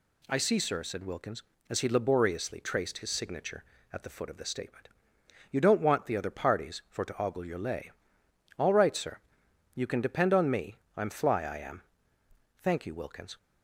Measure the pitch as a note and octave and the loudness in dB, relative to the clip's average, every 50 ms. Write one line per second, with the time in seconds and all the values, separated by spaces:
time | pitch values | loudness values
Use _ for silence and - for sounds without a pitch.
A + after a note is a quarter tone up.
0 | _ _ _ _ _ - C3+ C3+ - - A#2+ G2+ - - G2 E2 D#2+ - - F#2 | _ _ _ _ _ -4 -2 -2 0 0 0 0 0 -2 -4 -4 -6 -6 -8 -8
1 | F#2+ F#2+ F2 E2+ - G#2+ F2 - _ _ _ _ _ _ A2+ - - B2 A#2 B2 | -6 -6 -8 -8 -8 -12 -12 -12 _ _ _ _ _ _ -4 -2 0 2 2 2
2 | A2+ B2+ C3+ B2+ A#2 G2+ E2 D#2 - - - E2 _ - - G#2 F2+ - - - | 4 4 4 6 6 4 2 -2 -6 -8 -10 -8 _ -2 -2 -2 -2 -4 -8 -10
3 | - - - - A2 - E2+ D2+ - - - - _ _ _ _ _ _ - - | -6 -6 -4 -4 -4 -6 -8 -10 -8 -10 -12 -12 _ _ _ _ _ _ -14 -12
4 | - - - - E2 - - - - - - - - - _ - _ - _ _ | -12 -12 -10 -10 -10 -10 -10 -10 -8 -8 -8 -8 -8 -12 _ -20 _ -20 _ _
5 | _ _ _ _ _ _ _ - - _ - C3+ C#3+ G3 A3 E3 D#3+ D3+ C#3+ - | _ _ _ _ _ _ _ -20 -16 _ 0 4 6 8 6 8 6 4 4 4
6 | - - A#2+ G2+ F#2 F#2+ - - - C3+ A2+ E2+ C#2+ D2+ F2 - _ _ _ - | 2 -2 -2 -2 -2 -4 -6 2 4 4 4 4 0 -8 -12 -14 _ _ _ -4
7 | G2 - G2+ - G#2 G2 D#2+ F2+ F2 E2+ E2+ F2+ G2+ B2+ A2+ D2+ - - _ _ | -4 -4 -2 -2 -2 -2 -2 -4 -8 -8 -8 -6 -4 -4 -4 -6 -8 -12 _ _
8 | _ _ _ _ _ _ _ _ _ _ - - C3+ F3+ G3 G#3 G3 D#3 - - | _ _ _ _ _ _ _ _ _ _ -4 0 2 4 6 6 4 4 2 -2
9 | - - - - _ _ _ _ _ _ _ _ _ _ _ B2+ B2+ - - B2 | -8 -8 -12 -12 _ _ _ _ _ _ _ _ _ _ _ -4 -2 0 0 0
10 | A2+ C3 - - F3 F#3+ F#3+ F#3+ E3+ C#3 B2+ G#2 D#2 G2 - _ _ _ _ - | 0 0 2 2 4 4 6 4 4 4 0 0 -2 -6 -14 _ _ _ _ -4
11 | G#2 G#2 - - - C#3+ A#2 F2 D#2+ D2 D2 D2 D2 C2+ D2+ F2+ _ _ _ _ | -4 -4 -2 0 2 2 2 2 0 -4 -8 -8 -10 -10 -12 -14 _ _ _ _
12 | _ _ _ _ _ _ - _ _ _ _ _ - F#3 F3 D3+ - - D#2+ E2 | _ _ _ _ _ _ -20 _ _ _ _ _ -2 0 0 0 -4 -8 -8 -8
13 | D2+ D2+ - - F2 - - _ _ _ _ _ | -10 -10 -12 -14 -14 -16 -18 _ _ _ _ _